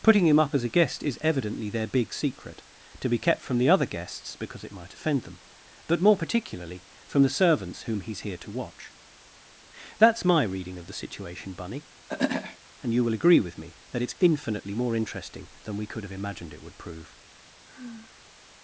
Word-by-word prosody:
Putting 210 -5 +7
him 155 -2 +7
up 150 -1 +2
as 135 - +2
a 120 - -1
guest 170 +6 +2
is 145 -5 -2
evidently 130 -9 -1
their 110 +1 -2
big 115 +1 0
secret, - - -5 0.4
to 130 - -1
be 120 -1 +1
kept 170 -1 +2
from 125 -3 -1
the 125 - +4
other - - +6
guests - - -8
because - - -10
it - - -11
might - - -14
offend 145 -5 -1
them, - - -15 0.5
but 170 +1 +2
more 210 +3 +7
particularly 90 - -4 0.2
from 140 - +4
the 135 - +5
servants 155 - +2
whom 110 -4 -3
he's 105 0 -8
here 95 -4 -6
to - - -13
watch. - - -9 1.0
That's 225 0 +6
my 170 -6 +5
reading 95 -3 -6
of 85 - -13
the - - -12
situation, 90 +2 -9
Bunny, 95 +11 -9 1.0
and 115 - -2
you 120 0 +3
will 115 -1 +1
agree 170 +9 +7
with 90 -2 -6
me 80 0 -13
that 120 - -3
it's - - -5
infinitely 110 - +1
more 120 -1 -1
interesting 110 -1 -5 0.2
than 105 -2 -6
we 105 0 -5
could 110 - -8
have 100 - -10
imagined 95 -5 -8
it 75 - -16
would - - -17
prove." 80 -1 -14
115 Hz, 195 wpm, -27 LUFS, 95-155 Hz, 1.0 s, Putting